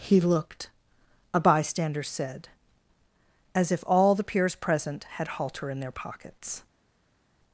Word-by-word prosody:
He 195 -2 +6
looked, 175 -3 0 0.6
a 180 - +3
bystander 155 -1 +3
said, 135 -2 -7 1.1
as 185 -1 +2
if 175 -2 0
all 190 +2 +7
the 215 +2 -1
peers 185 -3 0
present 150 -3 -2
had 160 - -5
halter 135 +1 -6
in 135 - -7
their 130 -1 -7
pockets. - - -10
165 Hz, 125 wpm, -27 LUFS, 145-185 Hz, 1.1 s, all